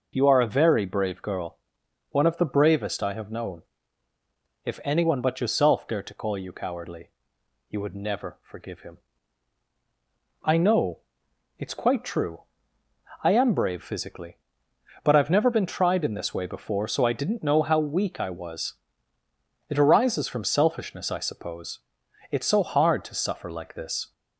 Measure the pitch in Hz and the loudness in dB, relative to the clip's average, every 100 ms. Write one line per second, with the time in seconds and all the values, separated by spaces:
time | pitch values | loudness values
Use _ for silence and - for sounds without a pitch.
0 | _ 131 139 135 117 123 165 131 98 98 | _ 2 6 6 4 4 4 4 0 0
1 | 95 90 - 95 85 _ _ _ _ _ | -2 -2 -6 -4 -6 _ _ _ _ _
2 | _ 143 156 156 151 143 151 151 104 - | _ 2 2 2 0 4 4 4 0 -4
3 | 101 101 104 113 110 85 _ _ _ _ | -4 -4 -6 -6 -6 -8 _ _ _ _
4 | _ _ _ _ _ _ - - - 151 | _ _ _ _ _ _ -8 -4 0 2
5 | 165 135 127 - 120 - 147 131 - 107 | 2 2 0 0 -2 4 4 4 0 -6
6 | - - 107 101 95 - 95 87 82 85 | -6 -8 -4 -4 -6 -8 -8 -6 -8 -12
7 | 82 _ _ _ _ _ _ 107 101 98 | -14 _ _ _ _ _ _ -6 -4 -6
8 | 104 101 92 - _ 95 - 87 87 87 | -4 -4 -6 -12 _ -14 -12 -14 -14 -18
9 | _ _ _ _ _ _ _ _ _ _ | _ _ _ _ _ _ _ _ _ _
10 | _ _ _ _ - 165 185 220 95 82 | _ _ _ _ 2 4 4 2 0 -6
11 | _ _ _ _ _ _ 139 - 233 269 | _ _ _ _ _ _ -10 0 2 2
12 | - 160 90 82 _ _ _ _ _ _ | -2 -2 -2 -6 _ _ _ _ _ _
13 | _ - 165 214 262 135 101 87 - 98 | _ -4 2 4 4 2 0 -2 -6 -6
14 | 98 - 85 - _ _ _ _ _ - | -6 -10 -14 -14 _ _ _ _ _ -4
15 | - 147 135 185 240 220 202 - 180 185 | 2 4 4 2 2 0 -2 0 2 2
16 | 147 101 - 95 92 95 - 101 113 - | 0 -4 -4 -4 -4 -6 -4 -4 -2 0
17 | 123 120 151 233 147 151 147 160 151 156 | 0 0 -4 -2 2 2 2 0 2 -2
18 | 180 - 98 87 87 82 - _ _ _ | -2 -4 -6 -6 -8 -8 -10 _ _ _
19 | _ _ _ _ _ _ _ 139 143 180 | _ _ _ _ _ _ _ 2 6 6
20 | 247 151 135 117 101 - 160 - - - | 4 0 -4 -4 -2 2 2 0 -12 -10
21 | - 87 - - 87 85 85 - _ _ | -6 -6 -6 -8 -10 -8 -10 -14 _ _
22 | _ _ - 139 - 208 - 139 165 123 | _ _ -6 -2 2 0 2 2 4 2
23 | - - - 87 92 82 82 - 80 - | -2 -6 -4 -6 -8 -8 -10 -10 -6 -8
24 | - _ _ | -8 _ _